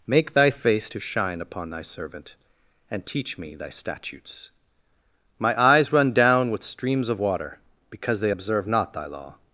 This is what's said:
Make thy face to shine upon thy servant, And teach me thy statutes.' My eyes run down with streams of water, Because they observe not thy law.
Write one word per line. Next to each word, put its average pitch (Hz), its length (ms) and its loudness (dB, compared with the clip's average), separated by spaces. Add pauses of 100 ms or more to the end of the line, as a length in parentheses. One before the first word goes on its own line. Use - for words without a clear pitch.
Make 151 260 2
thy 143 180 6
face 110 380 0
to 110 100 -10
shine 92 420 -4
upon 85 300 -10
thy 82 100 -10
servant, - 540 -12 (560)
And 104 140 -6
teach - 320 -8
me 80 180 -14
thy 73 140 -12
statutes.' - 800 -12 (880)
My 113 220 0
eyes 139 320 6
run 139 200 4
down 123 380 4
with 104 120 -4
streams 127 460 -2
of 104 120 -2
water, 92 400 -2 (320)
Because 110 300 -4
they 104 100 2
observe 98 380 -2
not 107 260 -2
thy 76 140 -8
law. 71 280 -14 (180)